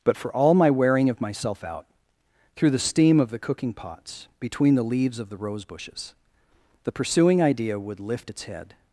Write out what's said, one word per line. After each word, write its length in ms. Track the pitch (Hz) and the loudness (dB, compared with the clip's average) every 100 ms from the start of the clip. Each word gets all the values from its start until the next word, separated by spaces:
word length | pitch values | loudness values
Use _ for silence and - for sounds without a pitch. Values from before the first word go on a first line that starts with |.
But 140 | - 113 | 0 0
for 140 | 120 | -6
all 220 | 123 147 | 2 4
my 180 | 180 160 | 6 4
wearing 380 | 131 127 131 131 | 4 2 4 2
of 120 | 117 | 0
myself 420 | 104 104 117 101 | -6 -6 -8 -8
out, 220 | 87 80 - _ _ _ _ _ _ | -10 -12 -16 _ _ _ _ _ _
through 160 | - 156 | 0 0
the 80 | 131 | 2
steam 400 | - - 160 160 | 0 4 6 6
of 100 | 120 | 2
the 100 | 113 | -4
cooking 340 | - 135 127 | -8 -6 -6
pots, 540 | 104 87 80 - - - _ | -8 -14 -16 -18 -20 -20 _
between 360 | 120 - 143 | -12 2 4
the 80 | 135 | 4
leaves 360 | 113 123 131 120 | 2 -2 -2 -4
of 100 | 101 | -12
the 80 | 101 | -10
rose 280 | 104 104 | -8 -8
bushes, 480 | 98 85 - - - _ _ _ _ _ _ _ | -12 -16 -16 -16 -18 _ _ _ _ _ _ _
the 80 | - | -10
pursuing 500 | - 127 175 170 180 | -6 -2 2 4 4
idea 380 | 156 127 113 104 | 2 0 -4 -6
would 200 | 101 98 | -8 -10
lift 320 | 101 117 - | -8 -8 -8
its 140 | - | -16
head. 320 | - 87 87 _ _ | -14 -14 -16 _ _